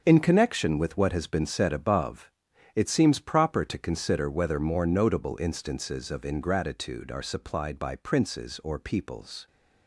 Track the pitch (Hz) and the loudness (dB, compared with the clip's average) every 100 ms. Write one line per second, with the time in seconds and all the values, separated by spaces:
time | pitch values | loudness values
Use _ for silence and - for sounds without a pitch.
0 | - 160 165 185 233 - 80 76 82 - | 8 6 8 4 4 2 0 0 0 2
1 | 95 87 - 80 78 - 92 73 90 98 | 0 0 -2 -2 -2 0 0 0 0 0
2 | 65 - - _ _ _ _ - 107 - | 0 -10 -20 _ _ _ _ -2 0 4
3 | 160 139 - 156 160 - 78 - - 82 | 6 4 0 0 2 0 -4 -6 -4 -4
4 | - 82 73 73 85 76 78 85 85 92 | 0 0 0 -2 0 0 0 0 2 2
5 | 110 87 69 - 85 78 - 67 - 65 | 2 0 -4 -4 -4 -4 -6 -8 -6 -8
6 | 64 71 69 76 85 95 80 69 - 60 | -6 -8 -4 -4 0 -2 -2 -8 -10 -10
7 | 64 64 - - - 82 76 69 67 69 | -8 -8 -6 -8 -6 -6 -4 -6 -6 -8
8 | - 143 113 - 60 - 78 73 - 101 | 0 0 0 -4 -10 -10 -8 -8 -4 -4
9 | - 58 - - - _ _ _ | -4 -14 -14 -18 -18 _ _ _